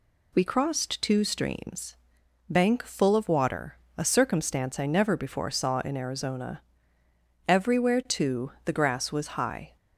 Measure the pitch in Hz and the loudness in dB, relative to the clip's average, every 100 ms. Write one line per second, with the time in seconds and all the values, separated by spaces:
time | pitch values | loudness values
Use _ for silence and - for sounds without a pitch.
0 | _ _ _ - 185 254 302 311 - - | _ _ _ 0 2 0 0 -2 -4 -6
1 | - 208 208 - 69 - - - - - | 0 2 2 -2 -4 -4 -10 -12 -14 -18
2 | _ _ _ _ - 170 185 240 - - | _ _ _ _ -2 2 4 2 -4 2
3 | 196 214 214 156 127 85 62 - _ - | 4 4 2 2 2 -2 -10 -16 _ -6
4 | 160 - 262 170 - 139 127 - 143 170 | 2 4 4 2 0 -4 -4 -4 0 2
5 | 214 175 135 - - - 135 131 - 139 | 2 0 -2 -6 -4 -2 -2 -2 -2 -6
6 | 127 135 135 131 123 151 _ _ _ _ | -6 -6 -6 -6 -8 -10 _ _ _ _
7 | _ _ _ _ - 185 233 247 240 247 | _ _ _ _ 2 4 4 2 2 0
8 | - - 143 123 131 - - 156 143 123 | 0 0 0 0 -6 -6 -4 2 2 2
9 | - 147 147 - 120 62 - _ _ | -2 -4 -4 -4 -4 -4 -14 _ _